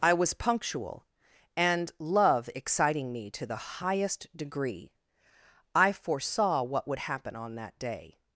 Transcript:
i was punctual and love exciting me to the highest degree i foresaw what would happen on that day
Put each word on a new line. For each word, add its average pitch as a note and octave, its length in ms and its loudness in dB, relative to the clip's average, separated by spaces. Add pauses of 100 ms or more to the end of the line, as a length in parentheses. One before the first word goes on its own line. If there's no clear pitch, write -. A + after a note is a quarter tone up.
i E3+ 120 6
was F3 200 4
punctual - 720 -2 (500)
and F3 440 2
love D#3+ 560 4
exciting D3 580 0
me A2 180 -8
to - 140 -8
the A2+ 100 -6
highest F#3+ 800 -4
degree C#3 560 -6 (840)
i F#3+ 200 6
foresaw D#3+ 720 0
what C3 240 -2
would C3+ 120 -4
happen C3 360 -6
on A2+ 200 -8
that A2+ 240 -12
day F2+ 360 -8 (200)